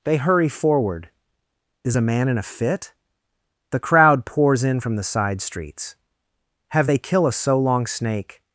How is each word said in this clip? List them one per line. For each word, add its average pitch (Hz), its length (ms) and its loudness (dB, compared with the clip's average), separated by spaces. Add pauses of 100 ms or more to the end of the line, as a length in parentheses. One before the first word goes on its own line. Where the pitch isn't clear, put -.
They 156 140 0
hurry 165 320 2
forward. 117 600 -2 (720)
Is 127 140 -2
a 120 60 2
man 120 260 0
in 123 100 0
a 101 40 -4
fit? - 520 -6 (760)
The 147 100 -2
crowd 156 440 6
pours 139 400 0
in 131 160 -2
from 117 180 -4
the 101 80 -6
side 101 380 -4
streets. - 540 -14 (720)
Have 151 200 2
they 143 120 2
kill 180 280 0
a 123 60 2
so 135 260 0
long 127 280 0
snake? 110 560 -6 (140)